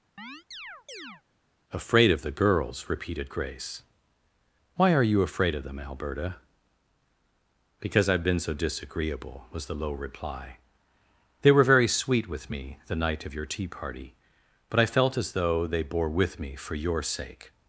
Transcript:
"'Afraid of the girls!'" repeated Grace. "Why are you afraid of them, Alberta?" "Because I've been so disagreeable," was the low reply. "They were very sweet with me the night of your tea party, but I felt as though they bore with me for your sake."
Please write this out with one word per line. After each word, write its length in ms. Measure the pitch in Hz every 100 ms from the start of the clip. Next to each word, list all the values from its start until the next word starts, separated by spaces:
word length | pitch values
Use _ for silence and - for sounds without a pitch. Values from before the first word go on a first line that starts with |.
| _ - 214 294 359 740 988 640 480 440 277 180 _ _ _ _ _
"'Afraid 400 | 87 - 117 117
of 80 | 78
the 100 | 76
girls!'" 580 | 71 101 90 62 - -
repeated 400 | 80 - 80 71
Grace. 560 | - 67 67 - - _ _ _ _ _ _ _ _ _
"Why 180 | - 185
are 100 | 151
you 200 | 113 101
afraid 320 | 87 - 90
of 80 | 76
them, 160 | 67 69
Alberta?" 580 | 69 67 71 67 90 87 _ _ _ _ _ _ _ _ _ _ _ _ _ _
"Because 260 | 95 107 98
I've 160 | 90
been 160 | 85 90
so 140 | -
disagreeable," 960 | 73 80 - - 82 78 69 - 62 -
was 140 | 85
the 100 | -
low 160 | 76 76
reply. 680 | 71 69 - 76 67 65 65 _ _ _ _ _ _ _ _
"They 100 | 143
were 120 | 139
very 240 | 127 131 117
sweet 420 | - - 123 107
with 220 | 76 -
me 280 | 71 67 67 -
the 80 |
night 300 | 82 82 78
of 80 | 80
your 140 | 76 76
tea 200 | - 92
party, 480 | - 71 64 65 _ _ _ _ _ _
but 100 | 110
I 60 |
felt 320 | 113 139 127 123
as 160 | 101
though 340 | 95 87 82 85
they 160 | 82
bore 280 | 73 85 80
with 280 | 80 98 -
me 160 | 71
for 200 | 69 -
your 260 | 76 85 82
sake." 520 | 76 - 71 - - _